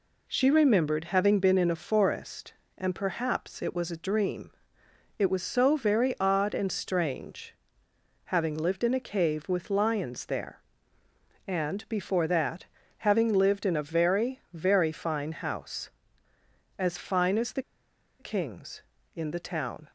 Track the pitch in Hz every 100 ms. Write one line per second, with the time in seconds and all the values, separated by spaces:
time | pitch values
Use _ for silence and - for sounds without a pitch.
0 | _ _ _ - 262 311 294 202 151 156
1 | 160 185 196 208 185 185 175 165 - 214
2 | 185 110 - - - _ _ _ 185 185
3 | 196 - 254 - - - 175 175 170 165
4 | - 214 190 101 - _ _ _ _ _
5 | _ _ 190 185 - - 254 294 208 214
6 | 262 - 190 196 202 208 196 - - 185
7 | 160 127 - - - _ _ _ _ _
8 | _ _ - 180 156 151 165 196 233 254
9 | - 208 165 156 - 180 - 202 214 226
10 | 135 127 - 131 - - _ _ _ _
11 | _ _ _ _ - 180 151 196 - 214
12 | - 185 160 170 135 160 - _ _ _
13 | 214 208 226 202 196 202 202 160 147 165
14 | 170 196 240 254 _ 165 185 196 160 160
15 | 170 151 147 160 160 98 - - - _
16 | _ _ _ _ _ _ _ - 180 -
17 | - 185 180 208 240 - - _ _ _
18 | _ _ - 208 143 90 90 - _ _
19 | _ - 156 170 - 170 127 82 151